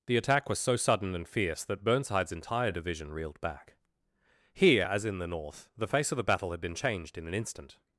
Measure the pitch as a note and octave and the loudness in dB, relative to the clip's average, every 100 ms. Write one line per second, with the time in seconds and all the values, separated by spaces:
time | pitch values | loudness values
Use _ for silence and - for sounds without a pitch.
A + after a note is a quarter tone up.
0 | - A#2+ A2 C#3+ - G#2 - B2 - G#2+ | 2 0 4 0 2 -2 0 2 4 2
1 | F#2+ F2+ E2+ A#2 F2+ D#2 - F#2+ G2+ B2+ | 2 -4 -4 -2 0 -2 -6 -2 2 2
2 | C#3 G2 F2 E2 - A#2 A#2+ F2 E2+ D#2+ | 2 0 0 -6 -4 0 0 -2 -4 -6
3 | D2+ D#2 D#2+ - E2 D2 - _ _ _ | -6 -6 -8 -6 -8 -8 -18 _ _ _
4 | _ _ _ _ _ - F#3 A#2 F2 G2+ | _ _ _ _ _ 4 8 8 6 2
5 | G#2+ F#2 E2+ E2+ D2 - - - A2 C#3+ | 0 -2 -4 -4 -6 -12 -20 -6 0 0
6 | D3 C3+ G#2+ F#2+ F#2 E2+ F2 E2+ C3+ G2+ | 0 -2 0 0 0 -4 -6 -2 -2 -2
7 | D#2+ - E2 G2 A2+ - C#2 - _ | -6 -10 -4 -4 -4 -10 -16 -20 _